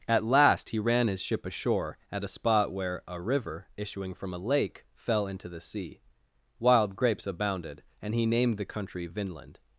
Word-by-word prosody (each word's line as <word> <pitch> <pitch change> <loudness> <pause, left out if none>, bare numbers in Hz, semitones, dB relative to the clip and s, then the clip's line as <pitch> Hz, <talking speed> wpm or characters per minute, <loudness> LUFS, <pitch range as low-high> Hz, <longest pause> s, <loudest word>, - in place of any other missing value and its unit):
At 115 -2 +4
last 140 +6 +6
he 110 - -1
ran 120 +2 +3
his 95 -2 -2
ship - - -2
ashore - - -1
at - - -4
a - - -3
spot 110 -3 +2
where 90 -1 -4
"a 90 -1 -7
river, 125 +6 -2
issuing 100 -2 -5
from 90 0 -7
a 90 - -6
lake, 135 +10 0
fell 105 -4 0
into 95 -1 -8
the 85 -2 -10
sea." - - -7 0.6
Wild 115 -5 +5
grapes 115 -3 +1
abounded, 95 -6 -3 0.2
and 105 - -4
he 115 -1 +2
named 115 0 +3
the 100 - -4
country 90 -4 -6
Vinland. 90 -3 -8
105 Hz, 185 wpm, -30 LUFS, 95-115 Hz, 0.6 s, last